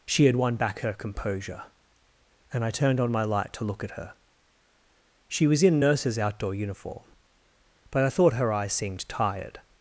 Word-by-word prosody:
She 150 - +5
had 125 -2 +5
won 125 -1 +1
back - - -2
her 110 -3 -3
composure, 100 -2 -7 0.9
and 120 -2 -2
I 115 - -1
turned 130 +3 +1
on 120 -1 +1
my 110 -1 0
light 105 -2 -2
to - - -7
look 100 -2 -6
at - - -8
her. - - -12 1.1
She 155 - +2
was 150 +3 +4
in 165 -7 +6
nurses' 140 -4 +2
outdoor 105 -2 -3
uniform, 100 -1 -8 0.9
but 135 - +2
I 135 - +3
thought 165 +1 +4
her 120 -3 0
eyes 100 -1 -2
seemed 95 -3 -2
tired. - - -4
115 Hz, 175 wpm, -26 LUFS, 105-135 Hz, 1.1 s, in